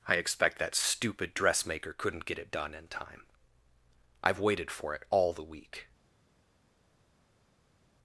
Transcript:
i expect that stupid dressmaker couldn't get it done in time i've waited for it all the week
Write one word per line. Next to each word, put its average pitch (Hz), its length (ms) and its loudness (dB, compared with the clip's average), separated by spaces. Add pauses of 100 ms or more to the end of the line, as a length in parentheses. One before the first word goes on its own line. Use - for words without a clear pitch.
i 92 80 6
expect - 440 2
that - 140 -2
stupid - 600 0
dressmaker 82 600 2
couldn't 85 320 -4
get 78 140 -4
it - 120 -10
done 76 220 -4
in 80 140 -14
time - 360 -10 (1000)
i've 101 160 4
waited 98 320 2
for - 220 -6
it 73 160 -8
all 90 240 4
the 80 100 -8
week - 440 -14 (2250)